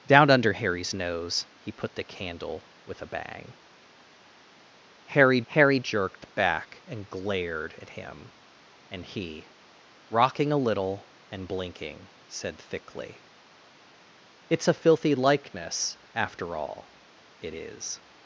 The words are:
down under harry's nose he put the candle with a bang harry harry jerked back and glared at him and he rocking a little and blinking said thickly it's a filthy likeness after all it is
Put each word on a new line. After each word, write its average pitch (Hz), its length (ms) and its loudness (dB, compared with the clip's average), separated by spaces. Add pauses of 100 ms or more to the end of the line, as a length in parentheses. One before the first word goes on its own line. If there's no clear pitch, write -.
down 143 240 8
under 117 240 6
harry's 87 400 -4
nose 87 540 -4 (100)
he - 140 -12
put - 240 -8
the - 80 -8
candle 85 600 -10 (220)
with - 160 -12
a 82 60 -12
bang 82 460 -12 (1500)
harry 131 400 6
harry 139 340 6
jerked - 560 -4
back 90 520 -2
and 107 240 -12
glared 90 720 -4
at 92 100 -18
him - 420 -16 (580)
and 90 140 -12
he 82 440 -10 (600)
rocking 131 440 2
a 147 60 2
little 98 480 0 (240)
and 95 180 -10
blinking 90 600 -8 (180)
said - 320 -10
thickly - 640 -12 (1300)
it's 165 180 0
a 160 60 4
filthy 160 400 4
likeness 127 800 0 (160)
after 92 420 -4
all - 460 -10 (400)
it 80 140 -8
is - 440 -12 (260)